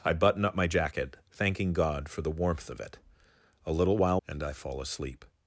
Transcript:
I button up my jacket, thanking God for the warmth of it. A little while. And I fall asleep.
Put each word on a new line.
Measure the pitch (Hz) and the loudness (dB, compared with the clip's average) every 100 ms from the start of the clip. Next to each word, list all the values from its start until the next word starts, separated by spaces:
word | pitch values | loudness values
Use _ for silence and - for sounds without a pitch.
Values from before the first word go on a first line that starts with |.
I | 85 | 0
button | 82 98 101 | 4 4 4
up | 101 | 0
my | 95 90 | 2 2
jacket, | 82 78 - 67 - _ | 2 0 -4 -6 -8 _
thanking | - 101 95 95 | -2 -2 0 0
God | 85 80 73 73 | 2 2 0 -6
for | - | -6
the | 78 | -4
warmth | 80 87 80 - | 0 0 0 -6
of | 55 | -12
it. | - - - _ _ _ _ _ | -12 -14 -20 _ _ _ _ _
A | - | -4
little | 80 90 104 | 2 4 4
while. | 92 92 - | 4 2 -2
And | 73 | -6
I | 73 | -6
fall | 69 71 67 | -6 -8 -6
asleep. | 67 - 69 65 - _ | -8 -6 -8 -8 -20 _